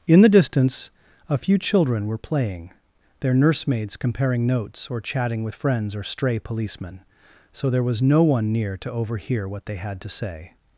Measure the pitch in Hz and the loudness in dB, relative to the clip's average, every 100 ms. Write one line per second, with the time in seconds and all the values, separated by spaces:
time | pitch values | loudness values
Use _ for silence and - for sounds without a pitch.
0 | - 165 220 196 156 - 131 - - _ | 8 8 10 8 6 2 2 0 -10 _
1 | _ _ - 143 - 196 - 202 143 113 | _ _ -4 -2 2 0 2 2 2 0
2 | 104 110 - 151 113 87 85 _ _ _ | -2 -6 -4 -2 -2 -6 -12 _ _ _
3 | _ _ 131 127 151 151 - 117 107 - | _ _ 0 4 4 2 -2 -4 -4 -4
4 | 123 113 135 123 120 127 104 - - 120 | -6 -2 -2 0 0 -2 -4 -12 -10 -8
5 | - 135 120 113 110 - 143 120 104 104 | -6 -6 -4 -4 -6 -4 -2 -2 -4 -6
6 | 95 - 131 113 - 113 107 - 87 92 | -8 -4 -2 -2 -4 -6 -6 -8 -14 -16
7 | _ _ _ _ _ - 139 127 123 110 | _ _ _ _ _ -6 -2 0 0 2
8 | 131 151 165 127 107 113 104 95 127 117 | 4 4 4 2 2 0 -2 -6 -8 -6
9 | 110 113 - 120 98 101 - 98 104 95 | -4 -6 -4 -4 -4 -8 -10 -8 -8 -8
10 | 101 - 107 80 80 _ _ | -10 -8 -8 -10 -16 _ _